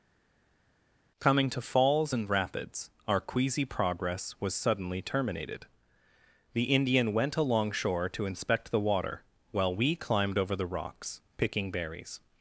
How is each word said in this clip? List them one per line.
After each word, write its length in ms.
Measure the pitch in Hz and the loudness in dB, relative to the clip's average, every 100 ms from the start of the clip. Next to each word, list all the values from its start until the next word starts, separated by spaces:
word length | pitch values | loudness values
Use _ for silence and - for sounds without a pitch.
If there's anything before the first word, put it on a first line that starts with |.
| _ _ _ _ _ _ _ _ _ _ _ _ | _ _ _ _ _ _ _ _ _ _ _ _
Coming 280 | 143 135 135 | 4 6 2
to 120 | 123 | -2
falls 520 | - 131 135 151 156 | 2 4 4 2 0
and 160 | 123 101 | -2 2
rapids, 640 | 101 92 - - - - _ - | 2 2 -4 -8 -10 -14 _ 0
our 140 | 98 | 0
queasy 440 | - 127 131 143 | 2 0 0 0
progress 720 | 135 - 95 87 90 90 - - | -4 0 0 0 -2 -4 -8 -4
was 140 | 98 | -4
suddenly 480 | - 123 104 90 92 | 0 0 0 -2 -4
terminated. 640 | - 139 123 82 76 - - _ _ _ _ _ _ _ _ | -2 -2 -2 -4 -8 -10 -14 _ _ _ _ _ _ _ _
The 100 | 117 | -2
Indian 500 | 120 135 135 127 117 | 2 2 4 2 2
went 220 | 107 139 160 | 0 0 0
alongshore 720 | 143 113 107 98 104 90 90 | 2 2 2 -2 0 0 -2
to 160 | - 98 | -2 -4
inspect 460 | 92 - 113 - | -4 -2 -2 0
the 80 | 110 | 0
water, 420 | 104 98 87 - _ _ _ | 2 0 -2 -8 _ _ _
while 220 | 101 92 | 0 0
we 200 | 92 131 | 2 0
climbed 440 | 170 - 107 101 98 | 0 0 0 2 0
over 180 | 95 95 | 0 -2
the 100 | 90 | -2
rocks, 560 | 87 80 - - - _ - | -4 -6 -10 -14 -14 _ -2
picking 320 | - - 98 | 0 0 -2
berries. 520 | 90 80 80 - - _ _ | -4 -6 -8 -12 -16 _ _